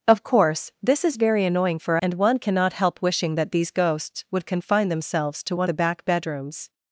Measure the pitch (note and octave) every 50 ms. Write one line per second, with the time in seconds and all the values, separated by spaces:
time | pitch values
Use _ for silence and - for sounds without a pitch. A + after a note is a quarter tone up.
0 | _ - A3+ G3+ _ - B3+ A3+ F3+ D#3 D#3 - - - _ _ - A3 C#4+ -
1 | - E4+ C#4 A3 A3+ A3 A3 G#3 F#3+ F3+ F3 F3+ F#3 F3+ E3 D#3+ - - E3 E3+
2 | F3 F3+ F3 F3 G3 A3+ C4 B3 - G#3+ F#3+ F#3 F#3 F#3 - - G3 F3+ - -
3 | F3+ F3+ F3+ - F3 D#3+ D#3+ D#3+ D#3 - - E3+ E3+ - _ F#3 F3+ E3+ D#3 D#3
4 | - - _ - - _ - F#3 - - F#3 F3+ - - G3+ G#3+ G#3 F#3+ E3 D#3+
5 | D#3 - - E3 D3+ D3 C#3+ - - - F3+ F3 F3+ F3 D#3 D3+ E3+ E3 F3 -
6 | _ - F3 F3 - E3 D3 C#3 C3+ C#3+ D3+ - - - _ _ _ _